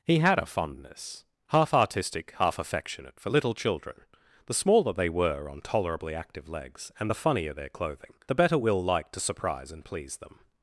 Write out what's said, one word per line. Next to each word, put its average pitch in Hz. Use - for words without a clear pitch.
He 165
had 170
a -
fondness, -
half 156
artistic, -
half 87
affectionate, -
for -
little 123
children, -
the -
smaller 190
they 90
were 80
on 73
tolerably 82
active 78
legs, 71
and 107
the -
funnier 85
their 71
clothing, 76
the 135
better 170
Will 110
liked 90
to -
surprise 78
and 80
please 71
them. -